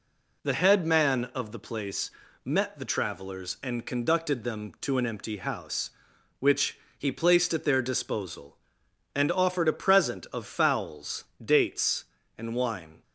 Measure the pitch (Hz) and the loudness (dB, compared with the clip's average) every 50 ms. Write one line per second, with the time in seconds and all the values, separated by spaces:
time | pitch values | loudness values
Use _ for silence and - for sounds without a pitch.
0 | _ _ _ _ _ _ _ _ _ 143 131 135 170 190 202 202 165 160 165 160 | _ _ _ _ _ _ _ _ _ -2 0 4 6 6 6 6 4 2 4 4
1 | 151 143 135 123 120 - - 135 117 107 104 98 - - 117 107 104 98 95 - | 4 4 2 0 -2 -2 -4 -6 -6 -4 -8 -10 -8 -6 -4 -4 -4 -4 -4 -6
2 | - - - - - - _ _ _ 131 147 185 202 - - 143 127 - - 135 | -8 -8 -12 -20 -20 -20 _ _ _ 0 0 0 0 -2 -6 -10 -6 -4 -2 -2
3 | 120 107 101 90 95 95 95 92 92 - - - - 131 120 120 110 - 131 123 | -2 -2 -4 -6 -6 -8 -6 -6 -6 -8 -10 -6 -4 -4 -4 -4 -4 -2 -4 -2
4 | 120 139 165 160 160 - 147 123 104 120 110 107 107 101 - _ - - 135 127 | 2 2 2 2 2 -2 -2 0 -2 -4 -4 -4 -6 -8 -10 _ -2 0 0 2
5 | 123 117 110 104 - 113 107 95 92 139 117 92 80 78 - - - - _ _ | 2 0 -2 -4 -4 -6 -6 -4 -4 -6 -6 -6 -8 -6 -6 -6 -6 -8 _ _
6 | _ _ _ _ _ _ _ _ - 139 139 139 - - - _ _ _ _ _ | _ _ _ _ _ _ _ _ 4 4 4 4 0 -4 -4 _ _ _ _ _
7 | - 139 - - 160 175 175 175 170 - 170 156 - - 135 131 123 127 123 - | -4 -4 -2 2 4 6 6 6 4 2 -2 0 2 2 2 2 2 0 -2 -4
8 | - - 123 107 98 87 - - 71 73 _ _ _ _ _ _ _ _ _ _ | -2 -2 -2 -2 -2 -4 -8 -12 -14 -16 _ _ _ _ _ _ _ _ _ _
9 | _ _ _ 143 143 147 180 185 185 180 180 185 165 156 151 - - - 190 196 | _ _ _ -2 0 0 2 2 0 0 2 2 0 0 0 0 2 4 6 6
10 | 160 123 110 92 - - - 123 107 - - - 160 151 135 113 98 85 76 76 | 4 2 -4 -6 -8 -6 -6 -6 -6 -6 -2 2 2 2 2 2 -2 -4 -8 -10
11 | - - - - - _ _ _ 113 101 147 147 123 98 - - - - - - | -10 -10 -10 -10 -12 _ _ _ 0 4 4 4 4 2 -2 -4 -2 -2 -2 -4
12 | - _ _ _ _ _ _ - 113 113 117 123 127 120 107 92 82 80 80 82 | -8 _ _ _ _ _ _ -8 -6 -4 -2 0 0 0 -2 -4 -8 -12 -20 -20
13 | _ _ | _ _